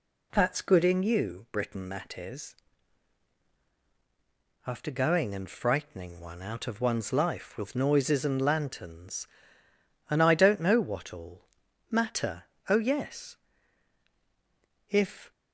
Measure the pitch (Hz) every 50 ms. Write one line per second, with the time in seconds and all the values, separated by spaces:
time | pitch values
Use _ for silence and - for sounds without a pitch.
0 | _ _ _ _ _ _ - 208 185 190 - - - - 196 170 165 180 185 185
1 | 190 214 240 190 120 95 87 92 110 _ - 104 101 - - 95 92 92 95 95
2 | - - - - 87 95 120 147 - - - _ _ _ _ _ _ _ _ _
3 | _ _ _ _ _ _ _ _ _ _ _ _ _ _ _ _ _ _ _ _
4 | _ _ _ _ _ _ _ _ _ _ _ _ _ 127 120 - - 151 127 135
5 | 131 147 175 175 139 104 98 98 95 92 - - - 123 131 151 - _ - 98
6 | 90 90 87 85 85 85 85 87 92 101 113 117 - 127 107 101 123 123 117 117
7 | 107 - - 135 165 175 123 95 - - - - 104 - - 123 135 143 147 147
8 | 135 - 151 131 135 143 135 135 135 143 156 156 147 131 - - 104 85 82 82
9 | 90 98 - - - _ _ - - - - _ _ _ _ _ _ _ _ _
10 | _ - 151 156 160 165 165 160 185 202 208 202 165 180 220 247 180 110 101 90
11 | - - - 85 82 87 87 - _ _ _ _ _ _ _ _ _ _ 226 226
12 | 226 220 _ - - 101 85 87 - _ _ _ _ - 196 226 214 240 285 294
13 | - - - - - - - _ _ _ _ _ _ _ _ _ _ _ _ _
14 | _ _ _ _ _ _ _ _ _ _ _ _ _ _ _ _ _ _ - 202
15 | 202 - - - - - _ _ _ _